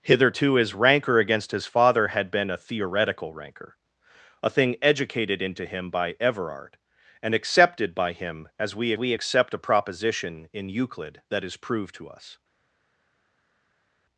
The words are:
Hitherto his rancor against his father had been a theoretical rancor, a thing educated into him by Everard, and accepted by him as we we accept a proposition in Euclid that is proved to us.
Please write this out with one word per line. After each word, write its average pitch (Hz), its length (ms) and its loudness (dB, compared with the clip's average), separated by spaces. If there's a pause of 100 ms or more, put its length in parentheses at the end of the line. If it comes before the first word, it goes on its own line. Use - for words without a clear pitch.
Hitherto 131 540 4
his 113 180 2
rancor 123 460 4
against 110 320 0
his 101 160 -4
father 117 420 4
had 98 220 -4
been 101 180 -2
a 90 80 -4
theoretical 98 760 -4
rancor, 73 440 -18 (640)
a 113 80 0
thing 127 320 2
educated 113 640 0
into 92 240 -6
him 92 240 -8
by 87 280 -4
Everard, 90 580 -4 (440)
and 110 140 -2
accepted 117 580 2
by 87 200 -2
him 82 340 -10 (100)
as 101 180 -4
we 117 220 -2
we 120 160 -2
accept 123 420 0
a - 40 -10
proposition 95 920 -2
in 98 160 -8
Euclid 95 600 -8
that 101 160 -4
is 87 100 -10
proved 107 400 -6
to 76 140 -16
us. - 300 -20 (1800)